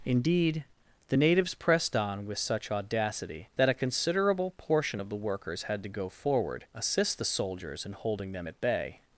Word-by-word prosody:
Indeed, 160 +4 +3 0.4
the 135 - +3
natives 170 +7 +5
pressed 165 -1 +3
on 100 -1 -1
with 105 -1 -5
such 110 -1 -1
audacity 105 +1 -3
that 130 0 +6
a 130 - +4
considerable 185 +8 +2
portion 155 -9 +1
of 100 0 -7
the 105 - -5
workers 100 -5 -4
had 105 -1 -3
to - - -7
go 100 -2 -5
forward, 135 +8 -1
assist - - +1
the - - -4
soldiers 95 -3 -2
in 100 - -8
holding 100 -1 -4
them 90 -3 -7
at 80 - -11
bay. - - -1
110 Hz, 175 wpm, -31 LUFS, 100-155 Hz, 0.4 s, that